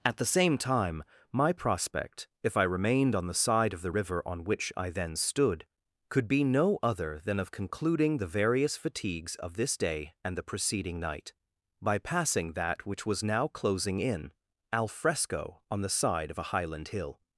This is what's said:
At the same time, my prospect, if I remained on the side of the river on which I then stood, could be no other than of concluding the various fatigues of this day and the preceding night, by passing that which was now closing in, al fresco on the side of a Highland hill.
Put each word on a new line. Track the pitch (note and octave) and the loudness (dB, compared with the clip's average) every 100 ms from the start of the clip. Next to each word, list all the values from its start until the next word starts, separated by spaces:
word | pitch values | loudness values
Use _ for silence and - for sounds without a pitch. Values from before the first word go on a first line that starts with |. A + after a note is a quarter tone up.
At | B2 - | -2 0
the | |
same | A#2 F#3 F3+ C3+ | 0 4 4 2
time, | C3 B2+ F#2 D#2+ - - _ | 2 0 0 -2 -8 -18 _
my | B2 D3+ | 0 0
prospect, | F3 A#2+ F2+ - - - - - _ | 2 0 0 -2 -4 -6 -12 -18 _
if | A2+ G#2+ | 0 4
I | |
remained | F#2 F2+ G#2 C3 C3+ | 4 4 4 4 4
on | G#2 F2 | 2 0
the | E2+ | 0
side | - A2+ A2 | 4 4 4
of | E2+ | 0
the | F2+ | -2
river | F#2 F#2 F2 | -2 0 -2
on | - F2 | -2 -6
which | E2+ G#2+ - - | -2 -2 -2 -4
I | F#2 | -4
then | E2+ E2+ D#2+ | -2 -4 -2
stood, | - - C3+ D#2+ - _ _ _ _ | -2 4 2 2 -8 _ _ _ _
could | C#3 A2+ | -2 2
be | C#3 | 2
no | C#3 C3 F3+ G#3 | 4 4 4 2
other | A#2 G#2+ D#2+ D2+ | 0 0 -4 -4
than | G2 G2 | -2 0
of | F2+ | -2
concluding | - F#2+ - D#3+ E3 D#3 D3 | -4 -6 -2 0 4 2 2
the | F2+ | 0
various | G#2 G#2+ B2+ D3 - | 2 4 4 2 0
fatigues | C3 - G#2 E2+ E2 - | -6 -4 -4 -4 -6 -10
of | F2 | -8
this | F2 - - | -2 -2 0
day | F2+ D#2 D2+ _ | 0 -2 -6 _
and | F#2 F2 | -4 -4
the | - | -4
preceding | G2+ - G#2+ F2+ E2+ | -4 -2 -2 -2 -4
night, | E2 D2+ - _ _ _ _ _ | -4 -6 -12 _ _ _ _ _
by | G#2 G#2 | 0 0
passing | - F3 D#3+ - E2 | 0 -2 0 0 -2
that | E2 E2+ - G2+ | -2 -2 -2 -6
which | G2 | -4
was | A2 G2 | -2 -2
now | G#2+ A2 D3 | 0 0 0
closing | - G#2+ F#2+ G2+ F#2+ | 0 0 2 0 0
in, | A#2+ F#2 - _ _ _ _ | 0 -2 -6 _ _ _ _
al | A#2 A2 | -2 -2
fresco | - D#3+ D3+ - D#2 D#2+ - _ | 0 -2 0 -2 -4 -6 -12 _
on | G2+ | -4
the | G2 | -2
side | - C3 E2 D#2 | 0 0 0 -2
of | D#2+ | -6
a | E2 | -4
Highland | G2 E2 D#2 D#2 | -2 -2 -6 -6
hill. | G#2 D2+ - _ | -6 -6 -10 _